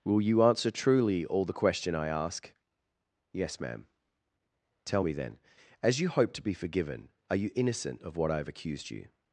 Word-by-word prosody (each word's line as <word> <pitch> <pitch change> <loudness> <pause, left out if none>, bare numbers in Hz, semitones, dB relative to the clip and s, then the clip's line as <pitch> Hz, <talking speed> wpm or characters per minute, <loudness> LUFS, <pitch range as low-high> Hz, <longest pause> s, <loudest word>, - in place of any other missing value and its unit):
"Will 105 +1 +3
you 110 +2 +5
answer 115 0 +5
truly 110 - +3
all 95 +4 0
the - - -4
question 90 -2 +1
I 80 -1 -2
ask?" 80 +1 -4 0.8
"Yes, - - -4
ma'am." - - -9 1.0
"Tell 100 -1 +1
me, 80 -4 0
then, 70 -3 -8 0.4
as 125 +7 +4
you 185 - +2
hope 120 - +3
to - - -8
be 100 -4 -2
forgiven, 85 -5 -5 0.2
are 90 - +2
you 100 +1 -1
innocent 120 - -1
of 80 - -11
what 80 -1 +1
I 80 - 0
have 75 - -5
accused 75 -5 -8
you?" - - -12
95 Hz, 185 wpm, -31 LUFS, 80-115 Hz, 1.0 s, you